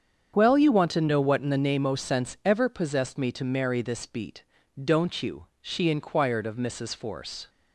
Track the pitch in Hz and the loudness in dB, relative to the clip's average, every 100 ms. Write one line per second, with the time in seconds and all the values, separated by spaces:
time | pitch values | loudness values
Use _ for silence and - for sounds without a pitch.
0 | _ _ _ 202 226 285 294 214 170 170 | _ _ _ 4 6 6 6 4 2 2
1 | 156 147 139 139 143 139 139 139 135 135 | 2 2 4 2 2 0 2 0 0 -2
2 | - 127 123 - 190 208 247 - 156 139 | -2 -2 -2 -2 0 2 0 0 -2 -2
3 | 127 - 127 - 127 135 131 123 120 120 | -2 -2 -4 -4 -4 -2 0 -2 -4 -8
4 | - 120 95 - _ _ _ - 135 156 | -8 -8 -10 -12 _ _ _ -8 0 2
5 | 170 - 113 71 - _ - - 170 151 | 0 -4 -6 -8 -16 _ -12 -2 0 0
6 | - 160 135 113 107 110 123 - 117 - | -2 0 0 0 -4 -4 -6 -6 -10 -10
7 | 117 78 - - - _ _ | -10 -10 -12 -14 -16 _ _